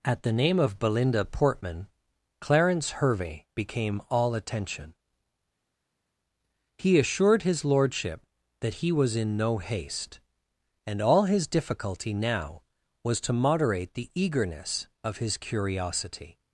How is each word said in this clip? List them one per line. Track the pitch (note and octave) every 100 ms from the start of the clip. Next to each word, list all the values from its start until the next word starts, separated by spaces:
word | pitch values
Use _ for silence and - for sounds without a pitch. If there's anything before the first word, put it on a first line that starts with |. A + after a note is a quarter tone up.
At | - A#2+
the | A#2+
name | A2+ D3+ F#3
of | C3 G2
Belinda | A2+ A2 B2+ A#2
Portman, | G2 - D3 - F#2 E2+ G2 _ _ _ _ _
Clarence | - D3+ F3+ F3 -
Hervey | - C#3 G#2+ E2+ D#2 _
became | - G#2 A#2 G#2+ G2+ -
all | B2 A#2+
attention: | A2+ - A2+ G2 - D2 _ _ _ _ _ _ _ _ _ _ _ _ _ _ _ _ _ _ _
he | F#3+ F3
assured | B2 - G3 A3
his | F3+ D#3+ C#3+
lordship | C#3 C3+ - F#2+ D#2+ _ _ _ _
that | A2+ G2
he | E3+
was | D#3+ B2+ A2
in | A2 G#2
no | A2+ A2
haste; | F2+ G#2+ C#2+ - - - _ _ _ _ _ _ -
and | G2+
all | G#2+ E3+
his | G3 G3+ D#3
difficulty | E3+ - - G2+ F#2 A2+
now | G#2 A2+ G#2+ D2+ E2+ _ _ _ _
was | A#2 A#2
to | -
moderate | A#2+ C3+ D#3+ C#3 F#2+ F#2
the | - A#2+
eagerness | F3+ F#3+ C#3+ F#2+ D2+ - - - _
of | A2+ G2+
his | A2+ -
curiosity. | - A2+ G2 F#2 F2+ - F#2 - G#2 _ _